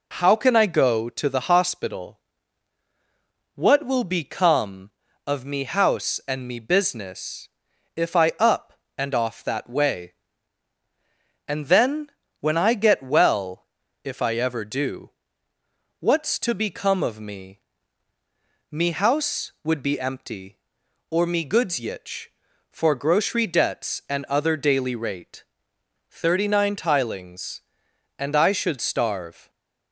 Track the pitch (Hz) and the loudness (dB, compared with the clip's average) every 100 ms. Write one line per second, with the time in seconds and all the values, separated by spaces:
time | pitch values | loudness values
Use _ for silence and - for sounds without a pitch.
0 | _ - 180 220 262 233 214 156 131 113 | _ 2 4 6 6 6 4 4 4 2
1 | 117 - 143 127 - 180 180 - - 98 | -2 -2 0 0 4 4 4 -4 -6 -6
2 | 90 107 _ _ _ _ _ _ _ _ | -10 -16 _ _ _ _ _ _ _ _
3 | _ _ _ _ _ - 175 285 247 262 | _ _ _ _ _ -2 4 4 2 -2
4 | 190 180 139 - 175 143 104 95 98 _ | 0 -4 -4 2 4 4 0 -8 -18 _
5 | _ _ - 143 131 143 135 190 185 113 | _ _ -6 -6 -4 -6 -4 2 2 2
6 | - - - 131 123 120 113 185 185 117 | -4 -8 -6 -6 -6 -10 0 0 2 -6
7 | 95 95 - - - _ _ _ _ - | -10 -10 -12 -14 -18 _ _ _ _ -4
8 | 165 175 165 - 226 147 _ _ _ - | 0 2 2 4 2 2 _ _ _ -8
9 | 139 127 113 - - 110 - 127 147 98 | -2 0 -2 -4 -6 -6 -4 0 0 -2
10 | 90 _ _ _ _ _ _ _ _ _ | -10 _ _ _ _ _ _ _ _ _
11 | _ _ _ _ - 151 139 185 254 302 | _ _ _ _ -8 -8 4 4 4 -2
12 | 294 _ _ _ 151 160 196 233 214 196 | -8 _ _ _ -2 2 2 4 2 2
13 | 131 151 175 107 95 92 _ _ _ _ | 2 4 4 2 -2 -10 _ _ _ _
14 | 139 127 117 113 123 120 104 127 143 92 | -10 -2 -2 0 -2 -4 -6 -4 -4 -6
15 | 95 _ _ _ _ _ _ _ _ _ | -14 _ _ _ _ _ _ _ _ _
16 | 180 302 - - - 190 214 - 196 190 | 0 0 -2 -4 -4 -2 -4 -2 0 2
17 | 139 110 107 101 95 98 _ _ _ _ | 0 -4 -10 -10 -12 -18 _ _ _ _
18 | _ _ _ _ _ _ _ 151 175 165 | _ _ _ _ _ _ _ -2 -2 2
19 | 208 302 - - - _ 156 156 135 143 | 0 0 -2 -8 -10 _ -4 -2 -2 -2
20 | 131 131 - 101 95 _ _ _ _ _ | -4 -6 -10 -10 -10 _ _ _ _ _
21 | _ 165 170 175 143 208 208 143 113 92 | _ 0 0 -2 0 0 0 -4 -6 -8
22 | - - - _ _ _ _ - 160 135 | -10 -14 -14 _ _ _ _ 0 0 2
23 | 147 185 - 233 220 165 117 95 - - | 2 2 0 -2 0 2 0 -2 -10 -10
24 | - 143 139 143 151 156 147 135 127 120 | -6 -6 -2 0 0 0 2 2 0 -4
25 | 110 95 - - _ _ _ _ _ _ | -4 -6 -12 -20 _ _ _ _ _ _
26 | _ - 165 180 208 208 202 202 165 143 | _ -4 0 0 2 2 0 -2 0 2
27 | 120 98 90 90 - - _ _ _ _ | 2 -4 -10 -14 -14 -14 _ _ _ _
28 | _ - 143 147 170 202 185 135 - - | _ -8 -2 2 2 2 -4 -4 -4 -2
29 | 117 98 85 - _ _ _ _ _ | 0 -2 -8 -14 _ _ _ _ _